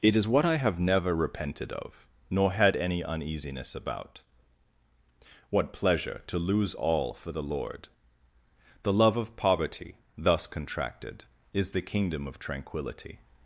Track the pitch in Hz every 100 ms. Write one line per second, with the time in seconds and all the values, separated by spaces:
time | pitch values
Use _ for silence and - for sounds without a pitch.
0 | 110 107 107 131 165 160 127 87 90 95
1 | 90 82 78 - 73 - - - - -
2 | _ _ _ 92 98 95 101 87 90 87
3 | 82 80 73 78 71 65 - - - 50
4 | - - _ _ _ _ _ _ _ _
5 | _ _ - - _ 101 82 - 98 82
6 | - - - 87 87 104 101 - 73 80
7 | 64 - 85 76 71 71 58 - - _
8 | _ _ _ _ _ _ _ _ 104 98
9 | 110 110 110 - 98 87 78 - 87 -
10 | _ - 85 85 - - 71 - 62 -
11 | 52 50 - _ _ 98 92 92 - 104
12 | 95 78 69 - - 69 - 78 65 -
13 | - - _ _